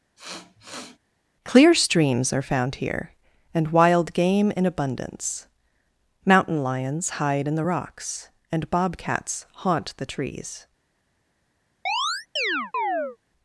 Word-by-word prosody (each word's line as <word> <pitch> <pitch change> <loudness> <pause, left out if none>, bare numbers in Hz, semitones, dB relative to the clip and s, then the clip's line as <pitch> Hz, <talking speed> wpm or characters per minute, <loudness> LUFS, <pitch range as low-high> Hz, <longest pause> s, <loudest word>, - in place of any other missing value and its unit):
Clear 300 +8 +9
streams 140 - +3
are 135 - 0
found 135 -2 -2
here, - - -6 0.4
and 160 -2 -1
wild 170 0 +5
game 195 +4 +2
in 185 +1 0
abundance. 145 -8 -4 0.8
Mountain 190 -5 +5
lions 130 +6 -3
hide 140 -1 -2
in 150 - -1
the 160 0 -2
rocks, 175 0 -5 0.2
and 160 -1 -3
bobcats 180 0 -3
haunt - - -2
the - - -9
trees. - - -9
160 Hz, 95 wpm, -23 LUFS, 140-180 Hz, 0.8 s, Clear